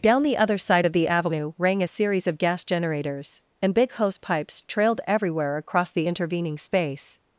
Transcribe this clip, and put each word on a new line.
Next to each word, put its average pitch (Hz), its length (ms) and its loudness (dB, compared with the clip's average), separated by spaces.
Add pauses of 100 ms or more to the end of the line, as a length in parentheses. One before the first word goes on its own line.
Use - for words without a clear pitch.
Down 247 220 4
the 285 140 2
other 208 200 2
side 175 300 2
of 165 80 2
the 165 160 2
avenue 160 480 0
rang 185 260 2
a 170 40 0
series 202 420 0
of 160 100 -2
gas 175 260 0
generators, 147 800 -4 (220)
and 190 100 2
big 247 200 4
hose 202 260 -2
pipes - 480 -4
trailed 220 400 0
everywhere 160 500 0
across 175 340 -2
the 165 160 0
intervening 170 520 -2
space. 151 600 -4 (220)